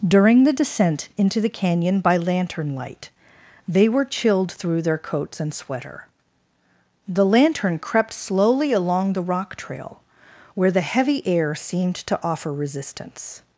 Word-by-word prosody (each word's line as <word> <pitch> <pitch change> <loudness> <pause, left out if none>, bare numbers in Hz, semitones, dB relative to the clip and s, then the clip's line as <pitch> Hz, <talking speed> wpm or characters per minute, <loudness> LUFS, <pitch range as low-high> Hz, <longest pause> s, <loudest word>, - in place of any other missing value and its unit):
During 210 +7 +7
the 300 - +4
descent 210 - 0
into 205 +2 +1
the 225 +1 0
canyon 180 0 0
by 180 -1 +3
lantern 175 -4 -3
light, 130 - -11 0.6
they 190 +4 +5
were 265 +5 +2
chilled 205 -8 0
through 170 -4 -3
their 160 -1 0
coats 155 0 -7
and 150 -1 -5
sweater. 130 -4 -10 1.0
The 195 +1 +2
lantern 220 - +3
crept 225 +7 -1
slowly 240 +8 +1
along 185 -1 0
the 190 - -3
rock 180 +2 -4
trail, - - -13 0.5
where 190 -1 +3
the 190 0 +2
heavy 260 - 0
air 165 -5 +1
seemed 180 +4 -3
to - - -4
offer 160 -2 -4
resistance. 140 - -9
185 Hz, 145 wpm, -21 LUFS, 170-215 Hz, 1.0 s, During